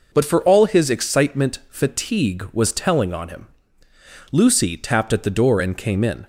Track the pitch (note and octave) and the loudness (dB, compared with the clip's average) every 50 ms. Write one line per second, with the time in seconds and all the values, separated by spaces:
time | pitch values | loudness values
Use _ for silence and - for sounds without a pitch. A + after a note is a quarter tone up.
0 | _ _ _ D3 C#3+ - E3+ E3+ - F3+ F#3+ G#3 G#3+ G3+ - F3+ D#3 C3+ A#2+ - | _ _ _ -2 0 2 -2 0 4 4 6 6 4 4 4 2 2 2 -2 -2
1 | - - - C3+ D3 C#3+ - C#3 C#3 C#3 - - - _ - - D3+ C#3 - - | -2 -2 0 0 0 0 0 -2 -2 -2 -4 -8 -16 _ -6 -4 -4 -4 -2 -6
2 | - - A#3 G#3 D3 G2 F2+ F2+ G2 F#2 - A2+ A2+ - - - - G3 F3 D3 | -6 -4 -2 -2 -2 -2 -4 -6 -12 -6 -2 -2 -2 0 -2 -4 -2 0 0 0
3 | G#2+ F2+ F2 E2 E2+ E2+ - - - - _ _ _ _ _ _ _ _ _ _ | 0 -2 -4 -8 -10 -12 -14 -18 -18 -20 _ _ _ _ _ _ _ _ _ _
4 | _ - - - - - - D3+ A3+ B3+ - - - F2 E2+ - - - B2 A2 | _ -20 -20 -20 -14 -2 2 4 4 4 4 2 0 -2 -4 -8 -4 -2 0 0
5 | - - A#2 G#2 - G#2 F#2+ A2 A#2 C3 A#2 F#2 F2 F#2 F#2 - - A2+ G2 F#2+ | 0 0 -2 -2 -2 -2 0 2 2 2 2 2 0 -2 -4 -4 -4 -4 -2 0
6 | A2+ A2+ D2+ A#1+ - | -2 -2 -4 -6 -12